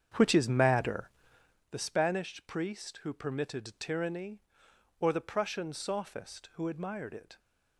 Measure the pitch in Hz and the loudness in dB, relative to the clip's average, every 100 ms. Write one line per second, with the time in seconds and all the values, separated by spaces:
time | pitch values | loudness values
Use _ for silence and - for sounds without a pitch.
0 | _ - 220 170 120 127 131 123 117 104 | _ 4 8 8 4 6 6 6 2 -4
1 | - _ _ _ _ _ _ - - 165 | -8 _ _ _ _ _ _ -8 -2 2
2 | 160 190 180 - - 160 180 208 - - | 2 0 -6 -14 -8 -4 -4 -6 -14 -10
3 | 156 139 147 135 147 131 113 - - 160 | -8 -6 -4 -4 -4 -6 -10 -12 -6 -2
4 | 170 175 190 208 _ _ - _ _ _ | -2 -4 -10 -14 _ _ -20 _ _ _
5 | 170 160 - 214 202 - 165 147 - 202 | 0 0 0 -2 0 -4 -6 -6 -4 -4
6 | 190 - - - - - 165 156 180 214 | -4 -12 -12 -18 -16 -6 -6 -4 -6 -6
7 | 120 107 - - _ _ _ | -8 -10 -16 -20 _ _ _